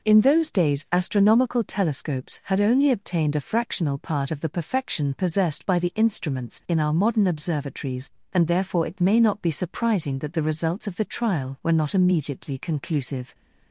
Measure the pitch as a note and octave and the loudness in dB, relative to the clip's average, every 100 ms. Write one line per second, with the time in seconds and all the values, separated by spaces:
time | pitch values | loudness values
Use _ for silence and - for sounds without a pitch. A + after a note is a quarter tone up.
0 | - G#3+ A#3+ D#4+ D#4+ - D#3 C#3+ - F#3 | 6 6 6 4 2 2 2 0 0 0
1 | - G#3 G3+ A3+ B3+ B3 - - F3 C#3+ | 0 2 4 4 2 -2 -2 -2 0 -2
2 | - C3+ - - - G3 G#3 B3+ C#4+ A3+ | -4 -4 -4 -8 -2 0 2 2 2 0
3 | - F3 D3+ D3 - A3+ A#3+ - D3+ C#3 | -2 0 0 0 -2 -4 -2 -2 -2 -2
4 | - D3+ C3+ D3 D#3 F3 - C4 - - | -2 -2 -2 -4 -4 -4 -4 -4 -4 -2
5 | C#3+ C3+ F3+ G3 F3 - - F3 F3 - | -2 0 0 0 0 -2 0 0 0 0
6 | A3+ - D#3 C3 A#2+ - - E3 D3+ D#3 | 0 0 -4 -4 -4 -8 -2 0 0 2
7 | G#3 A#3 G3 D3+ - D3+ C3+ - C3+ B2+ | 2 2 0 0 -2 -2 -4 -6 -6 -6
8 | C3 - - F#3 E3 F3 F#3+ F3 E3 - | -8 -14 -4 0 2 0 0 -2 -2 0
9 | F3+ A3+ A3+ - E3+ - F3+ - A#3 G#3 | 2 4 2 2 -2 -2 -4 -2 0 0
10 | D3 C3+ D3 E3+ D3+ D3+ E3 F3+ - - | -2 -4 -4 -2 -2 0 -2 -2 -6 -4
11 | G#3+ - A#3 E3 C3 C#3 E3 D#3+ D3 F#3+ | -6 -2 0 0 -4 -4 0 0 2 2
12 | F3+ F3 - C3 - C3+ - D3+ - D3+ | 4 2 -2 -8 -6 -6 -4 -6 -2 -4
13 | C3+ C3 B2+ _ _ _ _ | -2 -6 -8 _ _ _ _